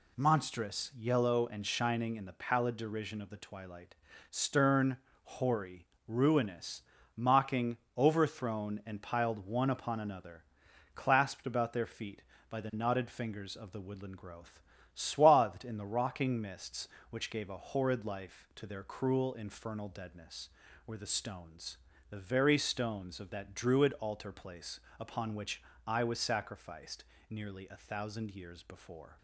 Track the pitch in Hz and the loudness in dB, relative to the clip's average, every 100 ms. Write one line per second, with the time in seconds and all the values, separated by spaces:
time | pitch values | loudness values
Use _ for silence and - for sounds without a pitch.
0 | _ - 147 156 - 123 104 - - 127 | _ 2 4 4 2 -4 -4 -6 -10 -6
1 | 110 123 120 120 120 104 101 - 120 117 | 2 4 4 2 0 -4 -4 0 0 0
2 | 117 113 95 - - 127 123 113 113 107 | -2 -4 -10 -10 0 2 2 -2 -6 -6
3 | 101 107 98 101 - 98 92 87 90 - | -6 -8 -10 -14 -12 -12 -12 -14 -16 -20
4 | _ - - - - 147 139 135 131 127 | _ -20 -12 -6 2 6 6 6 4 0
5 | _ _ - - 127 113 92 90 - _ | _ _ -20 -2 2 2 -2 -12 -18 _
6 | - 113 143 156 107 85 - - _ _ | -4 4 6 6 2 -6 -12 -12 _ _
7 | _ - 123 135 135 131 120 117 _ - | _ -2 6 6 6 0 0 -4 _ 4
8 | 147 156 156 - 120 110 104 104 - 104 | 6 6 2 2 -2 -2 -4 -6 -6 -10
9 | - 120 117 107 95 117 135 127 - 110 | -2 0 0 -2 -2 0 2 0 -2 -4
10 | 107 95 87 82 _ _ _ - _ - | -4 -8 -12 -16 _ _ _ -20 _ -4
11 | - 135 135 - 131 120 117 123 113 - | 4 6 4 -2 -2 0 0 0 -2 -4
12 | 104 98 _ - _ 110 107 107 117 127 | -10 -10 _ -20 _ -8 -6 0 2 2
13 | 117 - 113 104 98 - 104 104 95 98 | 0 -6 -6 -6 -10 -12 -10 -10 -10 -10
14 | 98 92 92 85 90 - _ - - - | -10 -12 -12 -14 -18 -20 _ -20 -20 -8
15 | - - 156 143 110 90 123 107 101 117 | -6 8 10 10 6 0 -8 -6 -2 0
16 | 127 - 131 120 104 90 - - - - | -2 0 0 0 -4 -10 -12 -12 -12 -16
17 | - 117 - 113 98 95 - 139 131 127 | -12 -8 -6 -6 -8 -10 -4 0 2 2
18 | 104 98 95 - _ - 98 98 101 - | -2 -6 -10 -16 _ -16 -10 -10 -10 -2
19 | 131 131 131 127 104 - 113 107 104 95 | 2 2 0 -4 -10 -8 -8 -6 -8 -10
20 | 90 87 80 - - _ - - - 110 | -12 -14 -16 -16 -16 _ -20 -18 -12 -10
21 | 98 - 120 92 82 82 - - - - | -6 -6 -6 -10 -14 -14 -14 -14 -20 -20
22 | _ 104 90 127 143 147 - - 117 104 | _ -14 0 4 6 4 2 -2 -2 -4
23 | 90 - 95 104 101 101 120 131 143 139 | -8 -12 -10 -10 -10 -2 4 6 6 2
24 | 110 104 104 - 95 85 - - - - | -6 -6 -10 -10 -14 -12 -12 -14 -16 -14
25 | 113 - 113 104 101 - - - - 113 | -8 -4 -4 -4 -6 -8 -12 -14 -2 0
26 | 120 117 - 110 - 104 - 80 76 - | 2 0 0 0 -2 -12 -12 -14 -14 -16
27 | - - _ 110 104 95 95 92 - 104 | -16 -20 _ -8 -8 -10 -12 -16 -8 -6
28 | 107 107 107 95 87 85 - - - 82 | -6 -6 -6 -8 -12 -16 -18 -18 -16 -16
29 | 78 76 | -16 -20